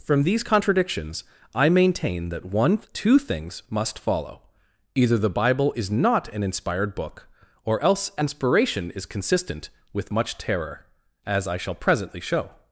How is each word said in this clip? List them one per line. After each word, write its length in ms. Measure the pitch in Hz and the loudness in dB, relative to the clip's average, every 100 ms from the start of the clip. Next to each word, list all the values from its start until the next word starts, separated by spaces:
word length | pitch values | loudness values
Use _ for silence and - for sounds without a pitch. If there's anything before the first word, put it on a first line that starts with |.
From 220 | - 143 | 2 2
these 200 | 143 220 | 4 0
contradictions 800 | - 208 208 190 180 - 78 85 - _ _ | 2 2 4 2 0 -4 -6 -10 -14 _ _
I 140 | 110 151 | 0 4
maintain 640 | 180 185 180 127 87 85 | 6 4 2 -2 -2 -4
that 160 | 82 92 | -6 -2
one 320 | 101 131 214 - | 2 4 2 -2
two 240 | - 208 277 | -2 4 4
things 440 | - 80 80 - _ | 4 -6 -6 -14 _
must 300 | 107 110 - | -4 -4 -4
follow, 460 | - 90 - - _ _ _ _ _ | -2 -2 -4 -14 _ _ _ _ _
either 240 | - 123 117 | 2 4 4
the 120 | 98 | 2
Bible 440 | 87 113 131 139 | 2 0 2 0
is 160 | - 95 | -2 -2
not 380 | 107 208 220 - | 0 2 0 -2
an 160 | 104 | -4
inspired 500 | 98 - 92 90 104 | -4 -4 -4 -2 -4
book, 340 | 92 78 - - _ _ _ | -4 -8 -10 -20 _ _ _
or 180 | - 110 | -4 0
else 300 | 151 190 - - | 2 0 -4 -4
inspiration 760 | 147 - 127 175 254 - 85 | -4 -2 2 2 2 -2 -6
is 140 | - - | -10 -8
consistent 640 | 104 - - - 76 - _ _ | -8 0 -2 -2 -10 -12 _ _
with 200 | 101 - | -8 -2
much 260 | 104 117 - | -2 -4 -6
terror, 480 | - 92 76 73 _ _ _ _ - | -4 -4 -4 -12 _ _ _ _ -4
as 220 | 101 92 | -2 -2
I 100 | 90 | -6
shall 160 | - | -6
presently 460 | 87 - 139 95 90 | -4 0 0 -2 -10
show. 320 | - 165 - - _ | -4 -4 -4 -14 _